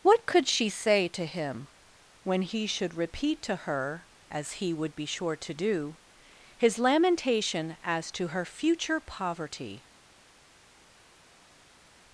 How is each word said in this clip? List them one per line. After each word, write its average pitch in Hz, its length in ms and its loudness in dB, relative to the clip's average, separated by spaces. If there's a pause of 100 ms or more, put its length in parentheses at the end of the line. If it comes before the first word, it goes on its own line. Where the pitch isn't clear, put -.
What 427 220 6
could 349 220 4
she 220 220 0
say 202 400 2
to 170 180 -6
him 143 420 -6 (540)
when 185 180 0
he 214 240 -2
should 180 300 -4
repeat 285 480 -2
to 202 120 -4
her, 147 520 -4 (240)
as 151 220 -8
he 175 200 -2
would 156 220 -4
be 151 100 -8
sure 160 300 -4
to - 180 -10
do, 156 440 -2 (600)
his 226 220 4
lamentation 247 1040 4
as 165 300 -2
to 175 160 -2
her 175 160 -4
future 320 560 0
poverty? 160 840 -8 (2250)